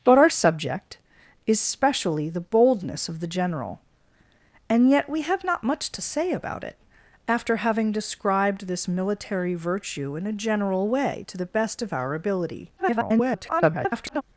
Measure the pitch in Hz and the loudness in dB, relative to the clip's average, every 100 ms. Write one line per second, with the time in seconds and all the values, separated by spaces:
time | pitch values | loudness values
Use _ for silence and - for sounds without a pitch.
0 | - 262 320 - 170 160 147 131 _ - | 8 8 8 6 2 2 -6 -6 _ -20
1 | _ _ _ _ - 220 - - 269 269 | _ _ _ _ 0 0 0 0 0 2
2 | 185 156 151 170 170 220 247 226 156 - | -2 -2 -4 -6 0 6 6 4 -4 -8
3 | - 160 170 175 180 156 104 - _ _ | -8 -8 -6 -2 -2 -2 -6 -10 _ _
4 | _ _ _ _ _ _ _ 233 254 277 | _ _ _ _ _ _ _ 6 6 6
5 | 277 311 294 370 370 349 233 302 - - | 2 -4 -2 -2 -2 -2 -2 -4 -6 -8
6 | - 294 359 233 - - - - _ _ | -6 -4 -2 -4 -6 -8 -10 -14 _ _
7 | _ _ - 233 - 226 226 214 220 214 | _ _ -2 -2 0 0 0 0 0 -2
8 | - - 202 196 202 196 185 180 - 180 | -6 -4 0 2 2 0 -6 -6 -4 -2
9 | 190 208 - 190 180 175 165 196 - 160 | -2 -4 -4 -4 -2 -4 -2 -4 -6 -6
10 | 139 151 202 208 220 214 202 185 208 262 | -6 -6 -6 -4 -2 0 0 0 0 0
11 | 254 - - 180 180 220 220 - 220 135 | -2 -4 -12 -8 -4 -2 -2 -4 -6 -4
12 | 127 156 202 190 165 - - _ 370 226 | -4 -4 -2 -2 -4 -8 -14 _ 0 0
13 | 98 226 254 233 - 330 160 160 370 233 | 2 2 2 -2 -2 2 4 2 -2 -4
14 | - 294 - | -4 -6 -6